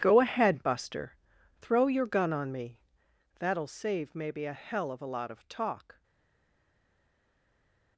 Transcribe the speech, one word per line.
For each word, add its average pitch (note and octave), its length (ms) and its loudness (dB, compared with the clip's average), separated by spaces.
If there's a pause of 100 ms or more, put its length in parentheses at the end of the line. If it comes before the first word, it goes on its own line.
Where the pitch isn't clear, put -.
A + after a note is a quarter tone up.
"Go G3+ 180 8
ahead, A#3 440 4
Buster. - 520 -4 (440)
Throw A#3+ 260 2
your C4 220 0
gun F#3+ 260 0
on C#3+ 180 -4
me. A#2+ 300 -8 (560)
That'll F3 300 -2
save F#3 480 -4
maybe D3+ 300 -6
a C#3+ 80 -6
hell D#3+ 420 -6
of B2 80 -12
a C3+ 100 -8
lot A#2+ 180 -4
of A2+ 200 -16
talk." G3+ 480 -8 (2000)